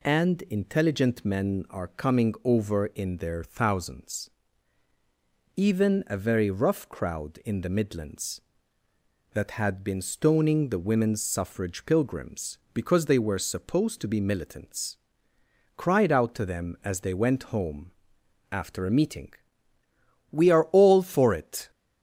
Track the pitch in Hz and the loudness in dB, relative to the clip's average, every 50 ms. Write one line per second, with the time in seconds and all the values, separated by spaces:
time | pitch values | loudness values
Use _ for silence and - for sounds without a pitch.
0 | _ 143 147 156 170 180 180 165 - - 107 104 95 _ - 156 160 165 143 - | _ 2 2 2 2 2 0 -2 -4 -6 -6 -6 -6 _ -2 2 2 2 2 2
1 | 131 127 120 - - 104 98 98 98 98 98 95 90 _ - 95 90 90 _ - | 0 0 0 0 -2 -2 0 0 0 -2 -2 -4 -6 _ -10 -10 -10 -10 _ -4
2 | - 135 127 123 117 113 104 - _ 131 120 113 104 101 104 101 101 - _ - | 0 2 2 4 2 2 0 0 _ 2 2 2 2 0 0 0 0 -2 _ -6
3 | 98 92 90 85 82 82 82 85 82 - - - 120 107 101 92 87 - 65 67 | -4 -4 -4 -4 -6 -6 -6 -6 -8 -10 -4 -2 0 0 0 -2 -4 -8 -14 -16
4 | - - - - - - _ _ _ _ _ _ _ _ _ _ _ _ _ _ | -16 -14 -12 -12 -12 -14 _ _ _ _ _ _ _ _ _ _ _ _ _ _
5 | _ _ _ _ _ _ _ _ _ _ _ - 196 208 190 180 196 202 196 196 | _ _ _ _ _ _ _ _ _ _ _ 0 0 2 2 2 2 2 2 0
6 | - - 104 95 95 117 117 110 107 101 95 98 131 185 202 - - _ - - | -2 -4 -6 -4 -2 0 2 2 2 0 0 0 0 0 0 -2 -10 _ -8 -6
7 | 104 87 82 78 76 76 - - - 113 104 95 90 90 92 104 107 101 - 85 | -4 -4 -4 -6 -8 -10 -14 -12 -6 -6 -4 -4 -2 -2 -2 -2 -2 -4 -6 -12
8 | 78 71 - - - - - - _ _ _ _ _ _ _ _ _ _ _ _ | -12 -12 -12 -10 -10 -10 -10 -12 _ _ _ _ _ _ _ _ _ _ _ _
9 | _ _ _ _ _ _ _ 107 101 - - - 107 101 95 95 98 101 95 95 | _ _ _ _ _ _ _ -4 -4 -4 -4 -2 -2 -2 -2 -2 -6 -4 -4 -4
10 | 92 - - _ - 156 160 160 156 156 156 156 151 127 107 90 85 101 113 110 | -6 -8 -6 _ 2 2 4 4 2 2 2 0 0 -2 -4 -4 -2 0 0 2
11 | 113 110 107 104 - - - 98 92 - - - 95 90 - - _ - 160 160 | 2 0 0 -2 -4 -4 -4 -4 -4 -6 -6 -8 -8 -8 -8 -12 _ 0 2 2
12 | 147 - - 78 64 65 - - - - - _ _ _ _ 120 - - 180 175 | 2 -2 -6 -12 -12 -12 -14 -14 -14 -14 -14 _ _ _ _ -8 0 2 0 2
13 | 160 147 143 127 110 107 98 92 - - - 90 _ - - 175 214 226 - - | 4 2 2 2 2 0 -2 -2 -4 -6 -6 -8 _ -4 -2 -2 -2 -2 -4 -6
14 | - 104 107 107 101 98 104 90 78 _ - - - _ - - - - - _ | -6 -2 -2 0 0 0 -2 -2 -4 _ -14 -18 -18 _ -12 -10 -10 -10 -12 _
15 | _ _ _ _ _ _ _ _ _ _ _ _ _ _ _ - - 170 185 214 | _ _ _ _ _ _ _ _ _ _ _ _ _ _ _ -4 -2 2 2 4
16 | 214 160 147 127 120 113 - - 107 92 90 85 87 87 85 _ - 101 95 92 | 4 4 4 2 2 0 -2 -6 -4 -4 -4 -6 -6 -8 -10 _ -6 -6 -6 -4
17 | - 98 90 90 113 127 135 131 - - - 107 90 80 73 73 80 90 _ _ | -4 -4 -2 0 2 2 2 0 -2 -6 -4 -4 -4 -4 -6 -10 -14 -18 _ _
18 | _ _ _ _ _ _ _ _ _ _ 98 98 87 - - - 92 95 110 139 | _ _ _ _ _ _ _ _ _ _ -8 -8 -8 -8 -8 -6 -2 0 2 2
19 | 156 143 - - 67 - - _ _ _ _ _ _ _ _ _ _ _ _ _ | 2 0 -4 -16 -16 -18 -20 _ _ _ _ _ _ _ _ _ _ _ _ _
20 | _ _ _ _ _ _ - 151 170 180 170 160 156 - - 190 202 196 190 190 | _ _ _ _ _ _ 0 4 6 6 6 6 4 6 8 8 8 10 8 6
21 | 185 185 - - 131 117 95 78 - _ - - - - _ _ _ _ _ _ | 4 0 2 4 4 4 4 0 -4 _ -12 -14 -14 -14 _ _ _ _ _ _